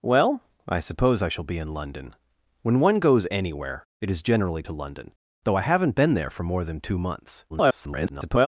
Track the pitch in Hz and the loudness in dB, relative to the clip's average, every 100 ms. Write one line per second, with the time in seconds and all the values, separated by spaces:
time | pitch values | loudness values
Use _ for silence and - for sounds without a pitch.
0 | 117 127 214 277 _ _ - 87 - - | 4 4 4 0 _ _ -4 -4 -4 0
1 | 127 117 90 - 80 85 78 78 73 69 | 2 2 0 -4 -6 -6 -6 -8 -8 -12
2 | 69 - _ _ _ _ 117 123 180 214 | -14 -20 _ _ _ _ 0 4 4 4
3 | 165 127 90 98 92 73 67 67 _ _ | 6 4 2 -2 -4 -4 -8 -10 _ _
4 | 101 85 120 113 92 80 76 78 69 71 | -4 -2 2 2 2 -2 -6 -8 -8 -10
5 | - _ _ _ - 95 110 180 175 110 | -16 _ _ _ 0 0 2 2 2 2
6 | 156 110 67 - 87 90 82 78 - 92 | 2 2 -2 -6 -2 -2 -2 -6 -4 -2
7 | 90 - - - _ 78 247 - 71 73 | -2 -6 -10 -14 _ 2 2 2 -8 -6
8 | 80 71 - 120 135 | -6 -6 0 2 2